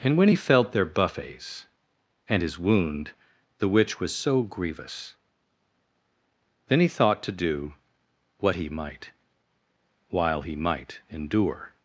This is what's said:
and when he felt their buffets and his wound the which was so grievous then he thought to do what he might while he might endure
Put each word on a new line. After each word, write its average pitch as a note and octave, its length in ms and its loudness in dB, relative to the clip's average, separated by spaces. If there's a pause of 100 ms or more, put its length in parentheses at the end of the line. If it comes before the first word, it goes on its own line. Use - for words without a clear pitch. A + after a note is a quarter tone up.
and C#3+ 140 2
when F#3+ 120 8
he E3+ 80 8
felt B2+ 360 4
their G2 140 2
buffets - 800 -4 (640)
and F#2 160 0
his D#2 180 -4
wound E2+ 520 0 (480)
the G2+ 80 0
which G#2+ 320 2
was F#2 140 -4
so C3+ 280 0
grievous E2+ 720 -8 (1500)
then D3+ 140 4
he F3 60 4
thought G#2+ 360 2
to A2 80 -6
do D2+ 440 -4 (600)
what G2 180 0
he E2+ 120 -4
might D2+ 440 -10 (1000)
while E2 320 0
he D#2 140 -8
might D2+ 440 -4 (100)
endure D#2 600 -2 (140)